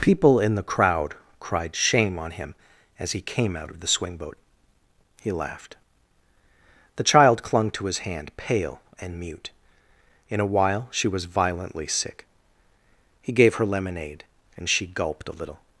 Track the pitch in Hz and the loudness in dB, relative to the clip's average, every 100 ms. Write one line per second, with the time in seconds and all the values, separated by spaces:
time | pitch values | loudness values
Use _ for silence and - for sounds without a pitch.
0 | - 185 151 123 107 104 - - 98 82 | 4 6 6 6 4 0 -2 2 2 2
1 | 73 - _ _ - 87 82 - - 127 | -4 -8 _ _ -4 -4 -4 -2 2 2
2 | 104 87 80 - 76 - _ _ _ - | 2 -2 -10 -10 -12 -14 _ _ _ -12
3 | 80 98 - - 110 82 78 82 85 - | -8 -8 -6 -2 -2 -2 -10 -10 -4 -2
4 | 90 85 76 - _ _ _ _ _ _ | -2 -10 -14 -14 _ _ _ _ _ _
5 | _ _ 110 87 71 - - - _ _ | _ _ -6 -4 -6 -10 -20 -20 _ _
6 | _ _ _ _ _ _ _ _ _ - | _ _ _ _ _ _ _ _ _ -4
7 | - 151 139 113 - 120 107 - 98 87 | 6 8 8 6 2 0 0 -2 -6 -6
8 | - 82 73 - - 117 80 64 _ - | -6 -10 -10 -14 -2 -2 -2 -8 _ -14
9 | 92 87 87 76 - _ _ _ _ _ | -12 -10 -10 -12 -16 _ _ _ _ _
10 | _ _ _ 104 101 101 95 101 123 - | _ _ _ -2 0 2 2 0 -4 -4
11 | 107 95 87 98 90 87 92 80 76 - | -2 -2 -2 0 0 -2 -8 -10 -4 -4
12 | - - _ _ _ _ _ _ _ _ | -4 -12 _ _ _ _ _ _ _ _
13 | _ _ - 123 113 - 104 98 95 87 | _ _ -4 6 6 6 -2 -2 -4 -8
14 | 76 76 - _ _ - 90 - 90 90 | -10 -14 -20 _ _ -10 -4 -4 -4 -4
15 | 82 76 - 82 80 76 _ _ | -4 -4 -12 -12 -12 -14 _ _